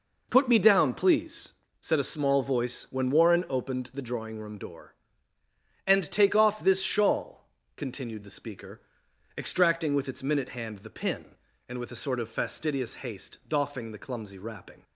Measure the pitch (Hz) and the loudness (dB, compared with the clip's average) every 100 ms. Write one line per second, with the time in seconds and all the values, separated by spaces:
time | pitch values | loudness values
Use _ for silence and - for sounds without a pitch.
0 | _ _ _ 262 277 226 214 196 147 - | _ _ _ 4 6 6 6 6 2 2
1 | 185 139 90 - - _ _ _ - 151 | 2 2 0 -8 -8 _ _ _ -2 0
2 | 131 151 143 139 123 127 120 - - 131 | 2 2 2 2 2 0 0 -2 -4 -4
3 | 127 147 165 175 175 135 127 127 123 139 | 2 4 4 4 2 -4 -2 -6 -6 -8
4 | 120 120 110 110 107 104 104 82 78 _ | -6 -6 -4 -8 -8 -10 -10 -12 -18 _
5 | _ _ _ _ _ _ _ _ - 196 | _ _ _ _ _ _ _ _ 2 2
6 | 165 - 202 208 214 208 165 185 - - | 2 4 4 6 4 4 2 4 2 4
7 | 202 117 82 - _ _ _ - 135 123 | 2 2 -4 -18 _ _ _ -8 -6 -4
8 | 123 107 101 - 117 98 98 110 _ _ | -6 -8 -8 -8 -8 -10 -14 -16 _ _
9 | _ _ _ - - - 170 165 151 143 | _ _ _ -4 0 4 2 2 0 0
10 | 135 123 135 147 127 127 113 104 107 - | 0 -4 0 -2 -2 -6 -8 -8 -12 -6
11 | 202 101 78 _ _ _ - 123 120 120 | -4 -4 -8 _ _ _ -8 -6 -4 -2
12 | 143 123 113 - 117 - 156 139 120 - | 0 -2 -2 -4 -2 0 0 -2 -2 -2
13 | 127 113 - - _ 151 139 131 113 107 | -6 -6 -6 -8 _ -2 0 -6 -8 -10
14 | - 123 104 98 107 104 - - _ | -6 -6 -6 -8 -10 -10 -14 -20 _